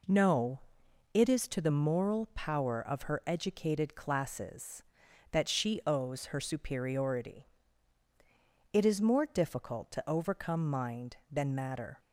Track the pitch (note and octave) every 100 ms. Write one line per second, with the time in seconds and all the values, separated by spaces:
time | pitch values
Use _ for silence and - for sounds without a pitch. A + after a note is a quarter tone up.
0 | - G3 F#3+ C#3+ A#2+ C3+ - _ _ _
1 | _ G#3 A#3 B3+ - - D#3 D3 D3+ E3
2 | G3 A3 A3 - - D3+ C3 A#2 - C#3
3 | - D3+ - E3+ F#3+ - D#3+ D3+ D3 -
4 | - C#3 C3+ - F#2+ - - - _ _
5 | _ - _ E3 - - G#3+ A3 - C#3+
6 | B2+ C3 - C#3+ - D#3 - C3 B2+ C3+
7 | C3+ B2 - - - _ _ _ _ _
8 | _ _ _ _ _ _ _ G#3 G#3 G3+
9 | A3 C4 D4+ - E3 B2 - A#2 - -
10 | - D#3+ E3 F#3+ - E3 D#3 C#3 B2 A#2+
11 | B2 - _ D3 C#3 C3+ C3 B2+ A2+ C#3+
12 | _